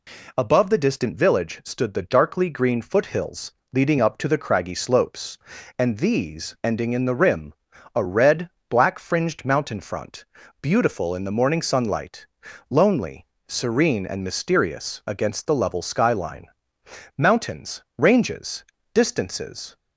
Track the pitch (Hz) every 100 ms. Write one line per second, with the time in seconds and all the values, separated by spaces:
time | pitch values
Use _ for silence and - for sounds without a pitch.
0 | - - - - 110 160 196 214 135 135
1 | 117 90 180 113 85 - - - 117 98
2 | 92 127 160 - 185 139 127 120 - 196
3 | - 104 80 90 - _ _ 131 139 147
4 | 110 - - 147 - 95 90 90 - 123
5 | 92 - - - - - - - 123 107
6 | 185 214 82 78 - - 117 113 117 123
7 | 127 127 180 90 76 - _ - - 123
8 | 92 98 139 160 175 _ _ 117 156 -
9 | - 170 165 - 127 139 147 107 - 82
10 | - - _ - - _ 135 220 190 -
11 | 87 90 98 107 131 160 - 131 113 82
12 | 69 - - _ - - _ 131 202 170
13 | 82 71 _ _ _ - 120 117 165 110
14 | 90 98 92 - - 180 92 69 - -
15 | - 101 107 - - 147 92 90 - -
16 | 117 110 80 - - _ _ _ - -
17 | - - 160 226 - 78 - - _ -
18 | 156 247 185 - - - _ _ _ 214
19 | 233 - 92 - - - - _ _